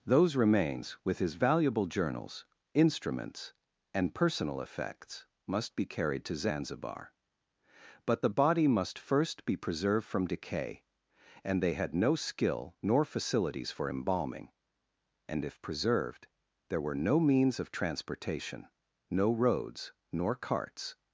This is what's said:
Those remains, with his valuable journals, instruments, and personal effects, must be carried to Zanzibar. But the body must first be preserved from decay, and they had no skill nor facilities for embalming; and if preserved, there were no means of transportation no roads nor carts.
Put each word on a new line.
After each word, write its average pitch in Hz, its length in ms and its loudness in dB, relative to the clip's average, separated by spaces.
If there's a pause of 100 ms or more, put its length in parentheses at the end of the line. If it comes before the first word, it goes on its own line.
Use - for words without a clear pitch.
Those 147 300 6
remains, 104 680 4
with 92 160 0
his 85 160 0
valuable 123 500 2
journals, 69 600 -4 (280)
instruments, 73 800 0 (400)
and 92 220 0
personal 76 440 0
effects, - 680 -10 (180)
must 98 300 -4
be 104 100 -2
carried 73 400 -4
to 87 100 -4
Zanzibar. 69 800 -6 (960)
But 117 160 0
the 120 80 2
body 151 400 4
must 104 320 2
first - 480 -2
be - 100 0
preserved 101 480 0
from 92 220 -2
decay, 69 560 -6 (600)
and 95 200 0
they 85 100 2
had 78 220 -4
no 113 200 4
skill 78 680 -4
nor 123 220 4
facilities 80 680 -2
for 71 180 -4
embalming; 69 640 -4 (800)
and 73 160 -2
if - 160 -10
preserved, 85 680 -2 (400)
there 85 140 -2
were 73 140 -2
no 101 260 2
means 131 360 4
of - 140 -6
transportation 76 960 -6 (420)
no 98 220 2
roads 98 640 -2 (180)
nor 90 240 -2
carts. - 640 -6 (160)